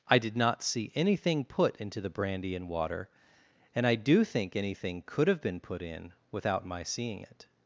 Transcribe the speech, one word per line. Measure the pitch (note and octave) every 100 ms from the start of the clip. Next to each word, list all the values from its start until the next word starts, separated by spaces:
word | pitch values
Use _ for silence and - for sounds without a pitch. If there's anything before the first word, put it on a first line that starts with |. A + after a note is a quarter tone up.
| -
I | B2+
did | A2
not | A2+ A#2 -
see | - A#2+ G#2
anything | C#3 F#3 F#3+ F3+ D#3
put | C3 - E3 -
into | G#2+ A2+
the | F#2+
brandy | E2+ G2 F#2+ F#2
and | F2+ F2+
water, | E2 D#2+ F2 F#2+ _ _ _ _ _ _
and | - A#2+
I |
do | A#2 A2+ F#3
think | G#3+ A#2+ F#2+
anything | G#2+ G2+ F#2+ G2 F2
could | - - E3
have | F#3
been | A2 F2+
put | - F2+
in | E2+ E2 F2 - _
without | G#2 G#2+ F#2+
my | F#2 F2
seeing | E2 - A#2+ G2+
it. | - - - _